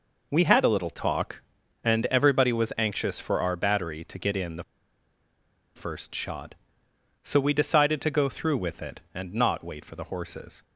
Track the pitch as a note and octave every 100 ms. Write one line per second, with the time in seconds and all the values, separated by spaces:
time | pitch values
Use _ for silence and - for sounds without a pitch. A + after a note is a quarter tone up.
0 | _ _ _ D3+ D#3 B3 B2+ G#2 F2 -
1 | F#2 D2+ - - _ _ _ _ A#2 A2+
2 | A#2 B2 C#3+ C3 B2+ A#2 A2+ - A2 -
3 | G#2 - - F#2+ F2+ F2+ G2+ G#2 E2+ D#2
4 | E2 - G2+ G2 F2 E2 - _ _ _
5 | _ _ _ _ _ _ _ - F2 D#2
6 | - - - D2+ D2 - _ _ _ _
7 | _ _ - D3 C#3 D3 D3 D3+ D3 D#3
8 | D#3 C#3+ C#3 - D#3+ C3+ F2 - D2+ -
9 | _ F2+ F#2+ G#2+ A#2 E2+ E2+ D2+ - E2
10 | D#2+ F2+ E2+ - - - _